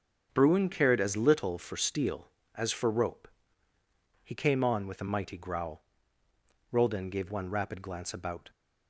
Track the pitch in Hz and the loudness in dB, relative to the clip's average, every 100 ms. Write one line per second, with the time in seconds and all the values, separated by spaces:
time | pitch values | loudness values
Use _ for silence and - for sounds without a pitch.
0 | _ _ _ - 143 185 190 - 139 120 | _ _ _ 4 6 6 0 2 4 4
1 | 101 104 123 151 95 87 - - - - | 2 2 4 4 2 -4 -8 -6 -4 -2
2 | 117 73 - _ _ - 113 - 117 110 | -2 -4 -12 _ _ -6 -4 0 0 2
3 | 104 - - _ _ _ _ _ _ _ | 0 -2 -20 _ _ _ _ _ _ _
4 | _ _ - 120 151 135 127 110 98 95 | _ _ -14 -2 0 2 2 0 -4 -8
5 | 98 104 92 90 87 87 82 78 _ _ | -4 -4 -4 -10 -6 -6 -6 -10 _ _
6 | _ _ _ _ _ _ _ 120 120 101 | _ _ _ _ _ _ _ 2 2 0
7 | 95 98 90 104 92 101 98 95 95 87 | -4 -6 -4 -6 -4 -4 -4 -8 -8 -8
8 | 90 87 87 87 - _ _ _ | -8 -8 -8 -8 -14 _ _ _